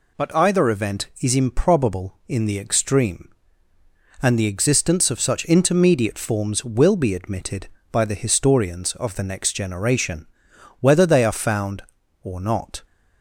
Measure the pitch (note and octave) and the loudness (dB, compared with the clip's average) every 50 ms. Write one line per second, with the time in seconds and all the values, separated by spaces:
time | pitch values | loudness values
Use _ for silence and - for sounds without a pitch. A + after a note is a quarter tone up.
0 | _ _ _ - C#3+ - - D#3+ E3+ G3+ G3 G3 D3+ A#2 G#2+ G2 A2 G2+ G2+ G2 | _ _ _ -8 -6 -2 0 2 2 2 2 2 2 2 0 0 -4 -4 -4 -6
1 | - - - - - B2+ B2 C3+ C3 B2 - - - F3+ F3 D3 C3+ G#2+ F#2 F#2 | -8 -10 -8 -4 -2 0 0 2 0 2 0 0 4 4 4 4 2 0 -2 -4
2 | F#2 F#2 _ _ _ - - A#2 A2 G#2+ G2+ G2 G2+ - - - - - C3 C3+ | -10 -10 _ _ _ -6 -4 -2 -2 -2 -2 -4 -4 -2 -2 -2 0 2 2 2
3 | B2+ G2+ E2 - - - _ _ _ _ _ _ _ _ _ _ _ _ _ _ | 2 2 -4 -8 -16 -20 _ _ _ _ _ _ _ _ _ _ _ _ _ _
4 | _ _ _ - - B2+ B2 A2+ A2 G#2+ G2+ F#2+ - D3 C#3+ - - - E3+ F#3 | _ _ _ 0 0 2 2 4 2 0 0 -2 0 2 2 2 2 0 0 2
5 | - - B2+ - - - A#2 - - - E3 F#3 F3 - F3+ F3+ F3+ F3+ F3 C3 | 0 -2 -2 -4 -2 -2 -2 -4 2 4 4 4 4 4 2 4 4 4 4 2
6 | A2+ G2+ - - - - A#2 G#2+ G#2+ G#2 G#2 - - B2 G#2+ A2+ C#3+ F#3 A3 F3+ | 0 -4 -4 -8 -6 -4 -4 -2 -2 -4 -4 -6 -6 -4 2 4 4 4 4 2
7 | C#3+ G#2+ F#2 F2+ - - G2+ F#2 - - G2+ F#2+ - - - _ _ _ - A#2+ | 0 -2 -2 -4 -8 -8 -10 -10 -8 -8 -10 -10 -10 -14 -20 _ _ _ -2 -2
8 | A2+ G#2 G#2 - - A2+ - - - C3+ C3+ B2+ G#2 F2 E2+ F2+ F2+ - - - | 0 -2 -4 -6 -4 -2 -2 0 2 2 2 2 0 -2 -6 -8 -8 -8 -8 -6
9 | - A2+ - - G2 F#2+ F#2+ F#2+ - - - - G2+ F#2 F2+ F2 G2+ A#2+ C3 A2+ | -8 -8 -6 -6 -6 -6 -6 -6 -6 -6 -6 -4 -8 -8 -6 -4 0 0 0 0
10 | - - E2+ D#2+ - - _ _ _ _ _ - - - _ _ B2 C3 D3+ D#3 | -2 -6 -8 -10 -12 -18 _ _ _ _ _ -20 -20 -20 _ _ 4 4 6 6
11 | F#3 E3+ D#3+ C3 A#2 G#2+ G2+ - - A#2 G#2+ G#2 G2+ G2 G2+ F#2 - _ _ _ | 6 4 4 4 4 2 -2 -2 -2 -2 -2 -2 -4 -6 -8 -10 -14 _ _ _
12 | _ _ _ _ _ G2 F2+ F2+ F#2 G#2+ A#2 G2 - - - - - _ _ _ | _ _ _ _ _ -12 -10 -6 -4 -2 -2 -2 -4 -10 -16 -18 -18 _ _ _
13 | _ _ _ _ | _ _ _ _